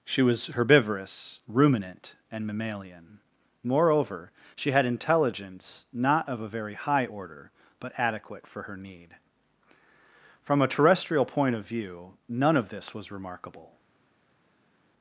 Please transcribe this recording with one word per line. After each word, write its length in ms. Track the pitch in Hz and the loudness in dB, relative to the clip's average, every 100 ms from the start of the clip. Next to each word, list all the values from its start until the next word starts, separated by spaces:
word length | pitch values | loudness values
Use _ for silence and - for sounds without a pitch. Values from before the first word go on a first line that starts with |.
She 160 | - - | -2 4
was 260 | 127 117 - | 4 4 -2
herbivorous, 920 | 120 117 147 107 98 98 - - - - | -2 8 8 6 -4 -6 -10 -12 -14 -2
ruminant, 680 | 110 147 117 92 90 - - _ | 4 6 4 0 -12 -20 -20 _
and 140 | 110 | -8
mammalian. 720 | 107 104 113 104 95 87 82 107 _ _ _ _ | -6 -6 -6 -8 -12 -18 -20 -20 _ _ _ _
Moreover, 680 | 123 135 170 151 - 92 90 _ - | -2 2 4 4 0 -6 -12 _ -20
she 160 | - 147 | -6 2
had 140 | 131 | 2
intelligence 1000 | 123 120 - 165 135 98 98 92 - - - | 2 -2 2 2 2 -2 -12 -14 -16 -16 -10
not 360 | 120 131 156 - | -2 2 2 0
of 120 | 117 | -8
a 80 | 110 | -6
very 260 | 110 107 | -6 -8
high 320 | 98 - 143 | -8 0 0
order, 460 | 117 104 90 73 71 _ _ _ | 0 -6 -12 -16 -20 _ _ _
but 120 | 123 - | -12 -2
adequate 480 | 120 107 - 101 - | -2 -2 -10 -16 -12
for 160 | 104 | -12
her 140 | 98 98 | -10 -12
need. 320 | 98 90 85 - _ _ _ _ _ _ _ _ _ _ - _ | -14 -16 -20 -20 _ _ _ _ _ _ _ _ _ _ -20 _
From 180 | - 143 | 0 2
a 60 | 131 | 2
Terrestrial 560 | - 151 185 - 156 | 4 6 6 2 0
point 320 | 120 - 135 113 | 0 0 0 -2
of 100 | 98 | -4
view, 480 | 117 98 87 90 95 - | -6 -6 -12 -18 -20 -10
none 280 | 120 143 156 | 0 2 2
of 120 | 98 | 0
this 260 | 101 - | -10 -10
was 160 | 110 98 | -12 -12
remarkable. 640 | 101 95 90 90 82 76 _ _ _ _ _ _ _ _ _ _ _ _ _ | -12 -12 -12 -16 -18 -20 _ _ _ _ _ _ _ _ _ _ _ _ _